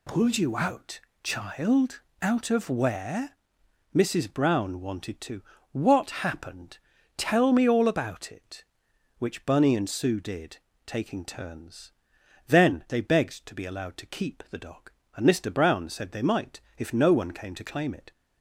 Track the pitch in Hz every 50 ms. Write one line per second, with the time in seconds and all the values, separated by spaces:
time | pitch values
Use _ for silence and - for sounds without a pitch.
0 | _ - - 165 226 240 226 226 175 131 110 - 170 180 - - _ - - -
1 | _ _ _ _ - - - - 107 98 - - 151 208 254 269 262 247 - -
2 | _ _ _ _ - 190 233 233 - - 226 233 - - 131 117 127 127 107 92
3 | 95 110 156 226 269 277 _ _ _ _ _ _ _ _ _ _ _ _ - 151
4 | 202 - - 185 127 101 _ - 135 165 170 143 104 92 90 90 92 95 95 90
5 | - - 104 _ - - 117 98 _ - - _ _ _ - 131 151 233 277 170
6 | - - - - - 92 - - - - 90 90 87 - - _ _ _ _ _
7 | _ _ _ - - - 214 226 247 269 254 254 254 240 233 233 233 226 220 160
8 | 127 107 87 - - - - - _ _ - - _ _ _ _ _ _ _ _
9 | _ _ _ _ 120 120 - - _ - 135 143 151 143 127 107 101 98 - -
10 | - 127 113 104 - - 95 82 80 78 - _ _ _ _ _ _ - - 117
11 | 110 - - 95 85 - - - 101 87 82 80 82 - - - - - _ _
12 | _ _ _ _ _ _ _ _ _ - - 175 180 143 95 80 - - 127 120
13 | 107 - 160 165 127 - - - _ - 107 101 95 90 95 95 95 90 - -
14 | - _ - - 196 156 - _ - _ - 87 - 82 78 - _ - _ _
15 | _ _ _ - 107 165 180 - - 104 90 135 151 180 143 92 85 78 - -
16 | 113 90 - 107 113 170 226 190 - - - - _ _ _ - 120 - - 113
17 | 139 175 175 120 90 87 87 - - 98 85 - - - - 147 151 143 - -
18 | _ - _ _ _ _ _ _